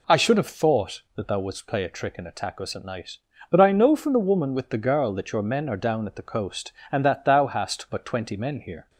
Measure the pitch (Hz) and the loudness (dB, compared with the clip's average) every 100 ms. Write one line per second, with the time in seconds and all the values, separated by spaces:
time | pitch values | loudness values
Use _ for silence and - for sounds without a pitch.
0 | - 160 - 214 - - 160 131 92 - | 4 2 6 4 2 0 2 2 0 -10
1 | _ - 107 101 95 - - 107 90 - | _ -12 -4 -4 -4 -8 -6 -4 -4 -6
2 | 98 - 85 - 98 - 95 95 95 92 | -8 -8 -14 -8 -10 -8 -12 -10 -12 -12
3 | - - _ _ - 170 196 196 247 302 | -14 -20 _ _ 0 6 6 8 4 4
4 | 311 254 190 196 139 131 - 120 123 147 | 2 0 2 2 0 -4 -4 -2 0 2
5 | 123 95 - 110 104 139 151 101 117 113 | 0 -2 -4 -4 -2 -2 -4 -2 -2 -2
6 | 104 - - 113 95 - - _ - 139 | -6 -10 -6 -6 -4 -8 -14 _ -6 0
7 | 139 131 - 139 139 113 98 - - 107 | 2 2 4 4 4 -2 -6 -8 -8 -10
8 | - 120 107 101 127 143 - 80 _ | -4 -6 -4 -6 -6 -6 -10 -14 _